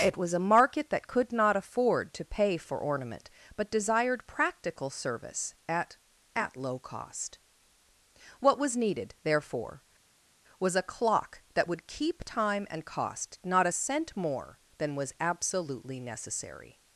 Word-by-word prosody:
It 190 - +4
was 180 -1 -1
a 180 +3 +2
market 270 +7 +7
that - - -1
could 250 -1 +1
not 215 -3 +5
afford 235 +5 +1
to - - -7
pay 205 -4 +2
for 160 - -6
ornament 130 -6 -4 0.3
but 210 -1 -3
desired 225 +3 +2
practical 175 - -1
service - - -4 0.2
at - - -1 0.4
at - - -1
low 130 -1 -4
cost. - - -8 1.0
What 275 0 +7
was 285 -4 +1
needed, 215 -7 -1
therefore, 150 -2 -1 0.8
was 185 0 +2
a 185 -1 +2
clock 225 -3 +1
that - - +3
would 175 0 -5
keep 315 +4 -3
time 205 -3 0
and 160 -1 -7
cost 165 - -5
not 185 0 +5
a 175 - +2
cent 280 - 0
more 155 -9 -4 0.2
than 150 -2 -2
was 140 -2 -4
absolutely 160 - -1
necessary. 120 -3 -7
185 Hz, 145 wpm, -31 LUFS, 155-230 Hz, 1.0 s, market